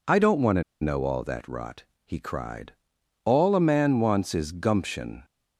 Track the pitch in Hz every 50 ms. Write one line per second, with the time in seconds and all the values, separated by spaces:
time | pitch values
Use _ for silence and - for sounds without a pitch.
0 | _ - 170 202 208 214 208 147 127 113 98 90 80 _ _ _ 76 76 71 69
1 | 65 67 65 64 57 67 64 60 - - 62 60 58 58 64 - - _ _ _
2 | _ _ - 78 - - - 67 60 57 57 55 50 - _ _ _ _ _ _
3 | _ _ _ _ _ 107 123 143 170 196 202 185 175 156 147 147 147 143 135 117
4 | 113 110 104 98 95 - - 85 76 76 87 87 85 110 107 101 80 - - -
5 | 62 58 55 60 - _ _ _ _ _ _